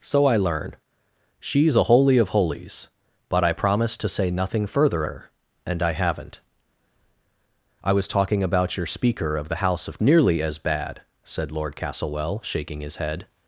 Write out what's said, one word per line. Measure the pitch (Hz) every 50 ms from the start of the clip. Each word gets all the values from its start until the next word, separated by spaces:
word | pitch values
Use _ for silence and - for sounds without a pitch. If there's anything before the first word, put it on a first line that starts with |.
"So | - - - 143 143
I | 135 120
learn. | 107 95 87 80 78 - 87 - _ _ _ _ _ _ _ _ _ _ _ _ _
She's | - - - 139 151 160 123
a | 113 92
holy | - 117 131 139 139 131
of | 123 110 -
holies. | - 107 92 80 73 69 67 - - - - _ _ _ _ _ _ _ _ _
But | 87 90 90
I | 85 82
promised | - - 101 101 107 117 113 - -
to | - 101
say | - - 98 90
nothing | 90 90 92 95 - 107 104
further | 95 - 139 156 135 92 80
her, | 76 - 71 65 - _ _ _ _ _ _ _ _
and | 90 90 82
I | 87 85
haven't. | 80 80 92 87 82 78 78 78 - - _ _ _ _ _ _ _ _ _ _ _ _ _ _ _ _ _ _ _ _ _ _ _ _ _ _ _ _ -
I | 98
was | 98 98 95 -
talking | - 101 98 - 107 101
about | 95 87 92 90 92 90 - -
your | 87
Speaker | - - - - 123 117 - 87 76 76
of | 76 76 78
the | 85
House | - 101 92 90 87 -
of | - - -
Nearly | 104 123 165 170 139 95 85 78
as | 76 78 76 -
bad," | _ 82 76 73 71 73 71 - _ _ _ _ _
said | - - - 80 71
Lord | 73 78 78 76 73
Castlewell, | - - 73 69 - 85 76 73 73 76 80 95 - -
shaking | - - 78 71 - 76 73
his | 73 73 -
head. | - 78 76 78 82 - _ _ _ _